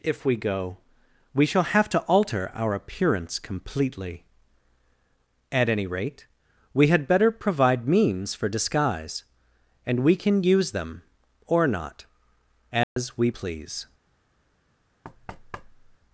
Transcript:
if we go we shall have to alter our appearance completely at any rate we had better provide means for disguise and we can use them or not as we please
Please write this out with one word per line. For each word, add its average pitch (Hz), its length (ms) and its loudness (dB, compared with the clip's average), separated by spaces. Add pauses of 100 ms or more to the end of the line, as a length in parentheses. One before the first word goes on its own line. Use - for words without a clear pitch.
if - 220 -4
we 131 100 4
go 95 440 -4 (540)
we 143 120 4
shall 180 180 2
have 208 260 2
to 175 120 0
alter 160 540 0
our 110 180 -2
appearance 101 640 -2
completely 95 880 -6 (1300)
at 123 180 2
any 104 160 0
rate 92 400 -6 (480)
we 143 140 6
had 156 200 2
better 190 220 4
provide 131 580 2
means 127 460 2
for - 160 -4
disguise 107 760 -4 (600)
and 123 140 0
we 147 160 6
can 202 260 2
use 185 300 2
them 82 320 -8 (420)
or 165 220 2
not 85 380 -4 (680)
as 120 440 -2
we 120 140 0
please 82 640 -8 (2250)